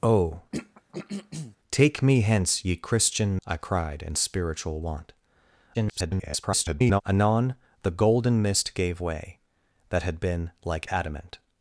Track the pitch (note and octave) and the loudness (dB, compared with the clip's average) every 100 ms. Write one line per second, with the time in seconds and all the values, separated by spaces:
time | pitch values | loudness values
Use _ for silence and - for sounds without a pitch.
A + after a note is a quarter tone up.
0 | A#2 A2 E2+ E2 _ - - - _ F#3 | 4 4 2 -4 _ -12 -12 -20 _ -14
1 | - G3+ - D#3+ C3 - _ - D3 - | -10 -12 -10 -12 -14 -18 _ 4 4 4
2 | C3+ C3+ G#2 G#2+ F2 - F#2 - - A2+ | 4 4 4 2 2 0 -2 -4 0 0
3 | - - G2+ F#2+ - E2+ - F#2 D#2+ D2 | 0 0 0 -2 -4 -8 -2 -2 -2 -8
4 | D#2+ D#2+ - F#2+ E2+ D#2 E2 D#2 E2 D2+ | -6 -4 -2 -2 -2 -4 -6 -4 -6 -6
5 | - _ _ _ _ _ _ A#2 G#2+ - | -12 _ _ _ _ _ _ -2 -2 -2
6 | E2+ F#2+ D#2+ - - F#2+ - D2+ B2 G2 | -2 -2 -2 -6 -2 -2 -2 2 4 4
7 | - G2 G#2 A2+ B2+ C3 _ _ G2 E2+ | 2 4 4 4 0 -4 _ _ -6 2
8 | A2 A#2 A#2+ A2+ G#2 F#2+ - - F2+ E2+ | 4 4 4 2 2 0 -2 -2 -2 -2
9 | F2 D#2+ E2 - _ _ _ _ _ F2+ | -6 -6 -10 -18 _ _ _ _ _ -2
10 | F#2 E2 F#2 F2 F2 _ E2+ E2 - F#2 | -2 -2 -2 -2 -4 _ -6 -6 -2 -4
11 | D#2+ C#2+ - - _ _ | -2 -8 -12 -20 _ _